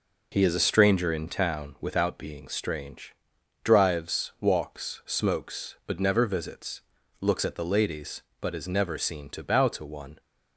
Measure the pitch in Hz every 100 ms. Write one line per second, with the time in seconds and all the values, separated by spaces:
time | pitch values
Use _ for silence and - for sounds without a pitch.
0 | _ _ _ 104 95 85 - - 104 95
1 | 87 80 78 - 90 76 73 - 85 87
2 | 87 - 76 73 76 - - 78 69 69
3 | - _ _ _ _ _ - 107 95 85
4 | 82 - - _ 101 90 - - - -
5 | - - 104 85 - - - - - 87
6 | 95 98 117 92 80 - - - _ _
7 | _ _ 98 95 90 - 85 101 104 76
8 | 76 - _ _ 92 82 82 95 90 78
9 | - 78 71 - 73 113 135 - 73 73
10 | 69 80 _ _ _